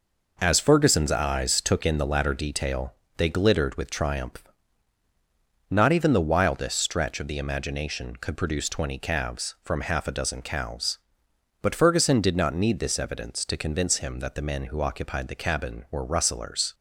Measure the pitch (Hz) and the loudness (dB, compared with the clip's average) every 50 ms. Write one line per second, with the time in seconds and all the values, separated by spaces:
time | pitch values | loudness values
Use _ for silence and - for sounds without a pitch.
0 | _ _ _ _ _ _ _ - 92 87 82 - - - 151 151 147 143 - 82 | _ _ _ _ _ _ _ 0 2 2 2 4 6 6 6 8 8 6 4 4
1 | 76 71 - 60 73 69 69 67 65 62 - - - - 98 - - 82 78 73 | 2 2 2 0 0 0 0 -2 0 -2 -2 -2 2 2 0 2 2 0 2 2
2 | 71 69 73 71 71 73 69 67 76 73 71 - - 69 65 64 65 65 _ _ | 0 0 0 0 0 0 -2 -2 -4 -6 -4 -4 -4 -2 -2 -4 -6 -8 _ _
3 | _ _ _ - 87 82 73 90 95 110 104 80 71 67 65 - 69 - - - | _ _ _ 0 0 0 2 4 4 4 4 4 2 0 -2 -6 -8 -6 -4 -2
4 | 80 73 71 67 64 60 _ - _ _ _ _ _ _ _ _ _ _ _ _ | -2 -2 -2 -4 -6 -8 _ -18 _ _ _ _ _ _ _ _ _ _ _ _
5 | _ _ _ _ _ _ _ _ _ _ _ _ _ _ 95 101 107 135 170 175 | _ _ _ _ _ _ _ _ _ _ _ _ _ _ 4 4 6 6 6 4
6 | 165 160 131 95 80 76 78 87 95 85 69 - 67 - - - - - - 87 | 4 4 4 4 4 4 4 4 4 2 2 -2 -6 -4 -2 -2 -2 -2 -2 -2
7 | 76 - - - 73 71 76 71 69 69 69 69 65 71 69 71 76 73 - - | -2 -2 -4 -8 -8 -6 -6 -4 -4 -4 -4 -4 -4 -4 -6 -4 -4 -6 -6 -8
8 | 64 60 60 - - - 76 - 90 80 76 71 - - - - 80 71 67 65 | -8 -10 -10 -8 -8 -8 -4 -4 -2 -2 -2 -2 -2 -4 -4 -4 -4 -4 -4 -6
9 | - - 85 73 64 60 62 - - - - _ _ - 87 73 65 - 85 71 | -4 -2 -2 -2 -2 -4 -6 -8 -10 -10 -10 _ _ -4 -4 -4 -2 -2 -2 -2
10 | - - 67 - 65 - - 62 - - - 73 62 57 58 58 - - - _ | -2 -4 -4 -4 -4 -4 -6 -8 -10 -6 -6 -6 -6 -6 -8 -6 -6 -6 -6 _
11 | _ _ _ _ _ _ _ _ _ _ _ _ - 101 - - 160 170 170 170 | _ _ _ _ _ _ _ _ _ _ _ _ -4 -2 2 6 6 6 6 6
12 | - - 139 117 95 95 85 90 85 73 65 85 101 113 104 73 - - - - | 4 4 4 4 4 4 2 4 0 2 2 2 2 2 0 0 -2 -4 -2 -4
13 | 65 - - - 57 60 - - - - - - - 80 76 85 90 - - - | -4 -6 -6 -8 -10 -10 -8 -8 -6 -6 -6 -4 -2 -2 0 0 0 0 0 -2
14 | - 69 64 64 69 65 _ - 73 73 71 69 67 64 76 76 71 67 64 - | -2 -8 -6 -6 -8 -6 _ -4 -4 -2 -4 -4 -6 -6 -4 -2 -2 -2 -2 -6
15 | 73 - - 69 65 - - - - 90 82 73 - 67 57 58 - _ - 73 | -8 -6 -6 -6 -6 -6 -10 -6 -2 -2 -2 -2 -4 -6 -10 -12 -12 _ -8 -8
16 | 65 64 80 82 - - - 58 55 50 - - - - - _ | -4 -2 0 0 0 0 -2 -4 -10 -8 -4 -4 -4 -4 -6 _